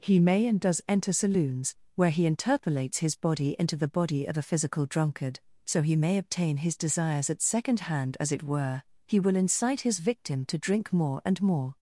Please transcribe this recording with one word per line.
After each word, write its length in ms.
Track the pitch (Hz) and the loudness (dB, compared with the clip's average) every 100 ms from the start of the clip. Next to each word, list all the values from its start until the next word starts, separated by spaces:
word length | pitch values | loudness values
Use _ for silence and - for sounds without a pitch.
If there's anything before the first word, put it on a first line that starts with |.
He 160 | - 190 | 6 6
may 280 | 175 190 233 | 6 4 2
and 120 | 202 | 2
does 220 | 190 170 - | 0 -2 0
enter 240 | 202 190 | -2 0
saloons, 640 | 175 202 196 139 127 131 - - | 0 2 2 0 -2 -6 -10 -10
where 160 | - 175 | 0 2
he 160 | 156 | 4
interpolates 720 | 165 156 240 277 - 139 131 - | 2 2 0 0 0 -2 -2 -2
his 180 | 160 | -4
body 400 | - 170 156 143 - | -2 -2 0 -2 0
into 160 | 170 | -2
the 120 | 147 151 | 0 -2
body 400 | 180 175 143 139 | 0 0 -2 -2
of 120 | 151 | -4
a 40 | |
physical 440 | 143 160 151 - 139 | -2 -2 -2 -2 -2
drunkard, 560 | 160 156 - 131 131 - - - | 0 0 -2 -8 -8 -18 -16 -4
so 160 | 160 | 0
he 160 | 151 156 | 2 2
may 200 | 160 196 | 2 0
obtain 380 | 190 - 165 143 | -2 -2 -2 0
his 220 | 165 - | -2 -2
desires 520 | 160 170 160 147 143 | -2 0 0 0 -2
at 120 | 156 | -2
second 400 | - 233 247 233 | -2 -2 0 -2
hand 340 | - 151 131 127 | 0 -2 -2 -4
as 140 | 147 | -4
it 100 | 147 | -2
were, 420 | 147 147 135 131 - - _ | -2 -2 -2 -6 -10 -20 _
he 120 | 208 | 2
will 160 | 190 190 | 4 2
incite 460 | 185 - 240 277 | 2 2 0 0
his 180 | 240 208 | -2 -2
victim 460 | 170 240 - 135 131 | -2 -4 -4 -4 -4
to 120 | 160 | -4
drink 360 | 185 208 - | 0 -2 0
more 260 | 180 151 135 - | 0 0 -2 -2
and 160 | 185 | 0
more. 340 | 196 160 131 - _ | 2 0 -2 -8 _